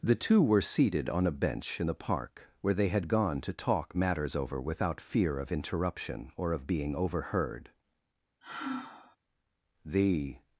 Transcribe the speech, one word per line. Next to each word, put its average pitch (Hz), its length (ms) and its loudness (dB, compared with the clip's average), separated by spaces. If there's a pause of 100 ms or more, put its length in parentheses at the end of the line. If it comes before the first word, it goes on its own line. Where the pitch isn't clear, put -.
The 117 120 4
two 214 260 4
were 107 220 6
seated 82 480 2
on 90 160 2
a 76 100 0
bench 69 420 -2
in 82 100 0
the 82 140 -2
park, - 460 -6 (140)
where 98 140 2
they 98 140 2
had 90 180 0
gone 90 340 0
to - 120 -6
talk 87 420 -2
matters 87 400 0
over 67 260 -2
without 80 400 -4
fear 80 400 0
of 67 140 -6
interruption 76 840 -4
or 85 160 -2
of 71 160 -4
being 73 300 -2
overheard. 78 720 -2 (2250)
The 78 560 2 (200)